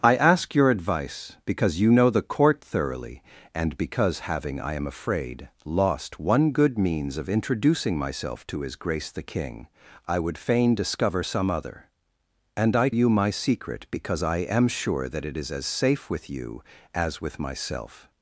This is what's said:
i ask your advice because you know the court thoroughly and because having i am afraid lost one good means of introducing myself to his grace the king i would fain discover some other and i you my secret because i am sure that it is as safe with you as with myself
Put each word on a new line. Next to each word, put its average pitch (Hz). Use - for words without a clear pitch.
i 123
ask 165
your 139
advice 85
because 92
you 110
know 123
the 104
court 147
thoroughly 64
and 80
because 90
having 71
i 76
am 71
afraid 69
lost 87
one 120
good 143
means 78
of 73
introducing 110
myself 67
to 78
his 65
grace 80
the 80
king 62
i 87
would 82
fain 120
discover 95
some 95
other -
and 110
i 127
you 120
my 104
secret -
because 82
i 85
am 120
sure 71
that 71
it 73
is 71
as 67
safe -
with -
you 60
as 82
with 78
myself 67